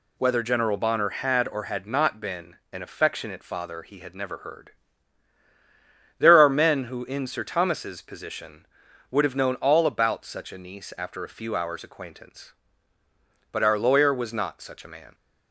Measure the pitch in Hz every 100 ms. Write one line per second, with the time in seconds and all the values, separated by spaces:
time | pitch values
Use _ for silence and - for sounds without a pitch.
0 | _ _ 127 123 113 120 117 101 113 113
1 | 101 - 135 127 120 107 101 101 95 131
2 | 156 110 104 90 85 85 _ 92 92 -
3 | 156 - 110 95 - 90 87 82 82 95
4 | 90 95 98 82 78 - - _ _ _
5 | _ _ _ _ _ _ _ _ _ _
6 | _ _ 156 170 143 135 160 143 120 123
7 | 123 139 131 - 110 170 185 151 104 90
8 | - 87 87 - 80 78 _ _ _ -
9 | _ 135 147 131 131 127 135 156 160 117
10 | 113 104 - 98 - 92 90 98 - -
11 | 90 95 87 - 113 98 85 85 - -
12 | 87 80 - - - _ _ _ _ _
13 | _ _ _ _ _ 107 107 107 120 139
14 | 147 131 113 110 87 - - - 85 80
15 | 65 _ _ _ _